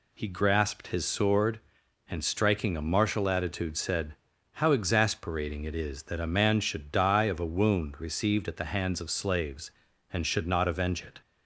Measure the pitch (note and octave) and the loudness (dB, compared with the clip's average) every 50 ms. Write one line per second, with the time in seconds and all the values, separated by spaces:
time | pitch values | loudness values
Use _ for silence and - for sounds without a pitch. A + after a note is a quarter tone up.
0 | _ _ _ - G#2 G2 F2+ - G2+ G2 G2 G#2 G#2 - - - - - - F2+ | _ _ _ -8 -8 -8 -2 0 2 4 6 4 4 2 -2 -10 -8 -4 -4 -2
1 | D#2+ - - - G#2 G2+ G2+ G2+ G#2+ A2+ A2+ G#2+ _ _ _ _ _ _ _ _ | -2 -2 0 2 2 4 4 4 2 0 -2 -6 _ _ _ _ _ _ _ _
2 | _ - - E2 D2+ - - - G#2+ G#2 G#2 - - G#2+ E2+ D#2 D2+ E2 E2+ G2+ | _ -8 -6 -4 -4 -4 -2 2 2 2 2 2 0 -2 -2 -2 0 2 4 4
3 | A2 G#2 - A2 G2 F#2+ F#2 F#2 F2+ E2+ - - F2 E2 D2+ - - - F2+ E2+ | 4 4 2 0 0 2 2 0 0 -2 -4 -4 -6 -4 -4 -4 -4 -2 -2 -2
4 | D#2 D2+ D#2 _ _ _ _ _ _ _ _ - D3+ D#3+ D3 A#2+ G2 F2 A2+ A2 | -4 -6 -10 _ _ _ _ _ _ _ _ -2 2 2 2 2 2 2 4 4
5 | A2 G#2+ - - - - E2 D#2 D2+ D2 D2 D2 D2 D#2 D#2 E2 D#2+ D2 C#2+ D2 | 4 2 0 -6 -6 -6 -4 -2 -4 -4 -4 -4 -6 -4 -4 -4 -4 -4 -6 -10
6 | - - F2 E2 E2 E2 E2+ G2 G#2+ G#2+ G#2+ G#2+ G2+ - - D2+ D2 D2 - G2+ | -8 -6 -4 -4 -2 0 2 2 4 4 4 2 0 -2 -6 -6 -8 -2 0 2
7 | F#2 F#2+ G2+ G#2 A2 G#2+ F2 D#2 E2+ E2 E2 F#2 G#2+ A2 G2+ F2+ D#2+ D2 C#2+ - | 4 4 4 4 2 2 0 -2 -4 -2 0 2 4 4 4 2 0 -4 -6 -8
8 | E2 E2+ - - - G#2 G#2 G#2+ F2+ - E2 - E2+ D#2 F2 G2+ F#2+ F#2 F2+ - | -8 -8 -6 -2 0 0 0 0 -2 -4 -6 -6 -6 -4 -2 -2 0 0 -2 -4
9 | E2+ E2 - - - G2 F#2 F2 D#2+ C#2+ C2+ C#2+ - - _ _ _ _ _ _ | -4 -6 -6 -4 -2 0 0 0 0 -4 -6 -10 -14 -18 _ _ _ _ _ _
10 | _ _ - F2+ D#2 - - G#2 E2 F2 F#2 F2 F2+ F2 E2 E2+ F2+ F2+ F2+ - | _ _ -4 -4 -2 0 -2 -2 0 2 2 2 2 2 0 0 0 0 0 -2
11 | - - _ - _ _ _ _ _ | -6 -14 _ -20 _ _ _ _ _